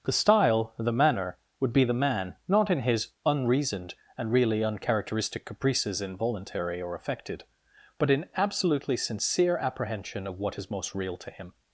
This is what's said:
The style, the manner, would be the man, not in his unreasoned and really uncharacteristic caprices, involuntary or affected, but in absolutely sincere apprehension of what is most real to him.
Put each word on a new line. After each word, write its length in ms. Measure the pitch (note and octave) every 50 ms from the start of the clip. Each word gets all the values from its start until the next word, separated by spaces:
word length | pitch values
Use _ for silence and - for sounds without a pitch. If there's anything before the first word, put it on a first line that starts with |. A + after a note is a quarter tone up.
| _
The 80 | -
style, 600 | - - - - A3 A3 E3+ B2 A2+ A2+ A2+ - _
the 140 | - A2+ A#2
manner, 460 | A2+ B2 D3 D#3 B2+ G2+ F#2 F2+ - _ _ _ _ _
would 140 | C3+ B2 A#2
be 100 | C#3 C3
the 100 | A#2 A#2+
man, 420 | B2 C#3 C#3+ B2 G2+ F#2 F2+ - _ _
not 220 | - F#3+ G#3+ G#3 -
in 140 | F3+ C#3 A2+
his 260 | B2+ A#2 A2 - - _ _ _
unreasoned 680 | D#3 D3 C#3+ B2+ A#2+ B2 C#3 D3 C3+ G#2 F#2 F2+ F2+ - _ _ _ _
and 140 | - A#2+ A2
really 320 | A#2 B2+ B2 A2+ A2 G#2+ A2
uncharacteristic 800 | A2 G#2+ G#2 - - A2+ G#2+ G2 - A2 A2 G#2+ - - A2+ _
caprices, 560 | - G#2 _ - C3+ B2+ - - A2 F#2 F2
involuntary 800 | G2+ F#2+ F#2+ F#2+ A2 A#2+ A#2 F#2+ G2 - - G2+ F2 F2 F2 F2+
or 140 | F2+ F2 F2
affected, 480 | E2+ - - C3+ - _ - F#2 - - _ _ _ _ _ _ - - _ _
but 120 | _ D3+ C#3
in 200 | C#3 C#3 E3+ - -
absolutely 600 | - G3 G3+ - - - F3 D3 C#3 - - B2+
sincere 640 | A#2+ - - A#2 G2+ - - - - F3 F3 F3
apprehension 680 | - C#3+ C3 - - A#2+ G#2 A2 G2+ F#2 - - G2+ F#2+
of 140 | G2 F#2 F#2
what 180 | G2+ G2 -
is 120 | - F#2+ -
most 240 | G#2+ F#2+ F#2 - -
real 240 | G2 F#2+ F#2 F2+
to 120 | - - -
him. 240 | - - F#2 F2 _ _ _ _